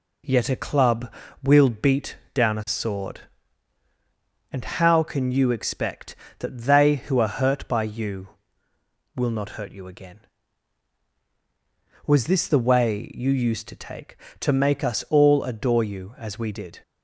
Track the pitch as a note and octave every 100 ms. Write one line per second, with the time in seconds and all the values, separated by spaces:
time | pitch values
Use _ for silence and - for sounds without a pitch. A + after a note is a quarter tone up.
0 | _ _ - C3 A2+ C3 - D3 B2+ A#2
1 | A#2+ - - - C3+ D3 C3+ G#2+ C#3+ C#3
2 | - - _ - A2+ G#2+ G#2+ - A2+ G2+
3 | G2 - - _ _ _ _ _ _ _
4 | _ _ _ _ _ C3+ - - E3+ E3
5 | D#3 C#3+ B2+ C3 B2+ A#2 - - G#2+ -
6 | - - - _ - B2+ A#2 C#3+ D3 C#3+
7 | - B2+ G#2+ A2 C3 C3+ - A#2 A2 G#2+
8 | G#2+ F#2+ F#2+ _ _ _ _ _ _ _
9 | _ - A#2+ A2 G2+ - G2 G2 F#2 F#2
10 | F#2 F#2 _ _ _ _ _ _ _ _
11 | _ _ _ _ _ _ _ _ _ _
12 | - D3 A#2+ F3+ - C#3 A#2+ B2+ A#2+ G#2
13 | - B2 B2+ C3+ A#2+ A2 - - - G2+
14 | - - - - - C3+ C#3+ C#3+ C3 G#2+
15 | - D3+ D3 D3 - A2 B2+ A#2+ A2 G2
16 | F#2+ B2 A2+ G#2 A2+ G#2 F2+ - _ _